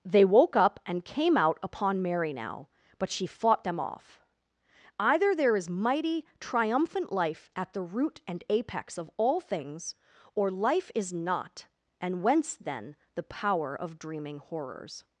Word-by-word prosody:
They 195 Hz, +1 st, +8 dB
woke 215 Hz, -, +7 dB
up 200 Hz, -, +5 dB
and 175 Hz, 0 st, -4 dB
came 315 Hz, +2 st, +3 dB
out 160 Hz, -6 st, +4 dB
upon 195 Hz, 0 st, -1 dB
Mary 175 Hz, -4 st, -1 dB
now, 115 Hz, -4 st, -9 dB, 0.3 s
but 190 Hz, -, -3 dB
she 190 Hz, -, -2 dB
fought 225 Hz, +5 st, +2 dB
them 180 Hz, -2 st, -3 dB
off. -, -, -8 dB, 0.8 s
Either 400 Hz, +4 st, +5 dB
there 270 Hz, -, +4 dB
is 180 Hz, -4 st, -2 dB
mighty, 290 Hz, -, 0 dB
triumphant 260 Hz, -, 0 dB
life 170 Hz, -5 st, -2 dB
at 185 Hz, -1 st, -6 dB
the 195 Hz, -, -4 dB
root 235 Hz, -, -3 dB
and 175 Hz, -2 st, -7 dB
apex 215 Hz, -2 st, -2 dB
of 170 Hz, -2 st, -8 dB
all 255 Hz, +10 st, +3 dB
things, 165 Hz, -, -7 dB, 0.4 s
or 200 Hz, -2 st, +2 dB
life 235 Hz, -, +1 dB
is 200 Hz, -5 st, -2 dB
not 175 Hz, +1 st, -4 dB, 0.4 s
and 180 Hz, 0 st, -4 dB
whence, 290 Hz, +7 st, +3 dB
then, 145 Hz, -2 st, -8 dB, 0.2 s
the 175 Hz, -, -5 dB
power 165 Hz, -7 st, -2 dB
of 165 Hz, -2 st, -9 dB
dreaming 150 Hz, -2 st, -9 dB
horrors? 145 Hz, -3 st, -10 dB
190 Hz, 160 wpm, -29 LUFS, 170-235 Hz, 0.8 s, They